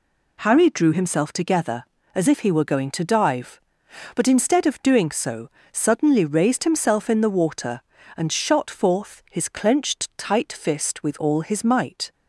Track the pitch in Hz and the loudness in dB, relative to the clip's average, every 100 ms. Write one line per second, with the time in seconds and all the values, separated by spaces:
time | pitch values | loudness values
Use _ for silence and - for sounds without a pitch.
0 | _ _ _ - 208 269 349 - 165 160 | _ _ _ -4 2 6 4 4 2 2
1 | 180 160 147 - 170 180 156 117 - _ | -2 -2 -4 -6 0 0 0 -8 -10 _
2 | _ 190 185 294 214 156 147 139 135 - | _ 0 2 2 2 0 0 -2 -4 -6
3 | 170 220 180 127 123 - _ _ _ - | 0 2 2 0 -10 -20 _ _ _ -20
4 | - - 247 262 - 359 330 - 269 254 | -10 -2 2 2 4 2 2 0 2 2
5 | 160 - 135 113 117 _ _ - - 226 | 2 -4 -8 -8 -14 _ _ -2 0 2
6 | 302 254 156 151 196 254 339 311 - 214 | 4 4 2 2 2 0 -2 0 0 0
7 | - 220 220 190 160 - 123 120 _ _ | 0 0 0 0 -2 -2 -8 -10 _ _
8 | - - 160 - - 302 - - 190 180 | -20 -8 -6 -4 0 0 0 -2 0 0
9 | 208 - _ - - - 208 277 - - | -6 -20 _ -8 -8 -2 0 0 -2 -8
10 | - - - 208 - - - 143 - - | -10 -12 -2 -2 -2 -6 -6 -4 -4 -4
11 | 151 - 156 151 160 214 226 254 139 - | -6 -2 -2 -2 -2 -2 0 0 -2 -10
12 | - _ | -14 _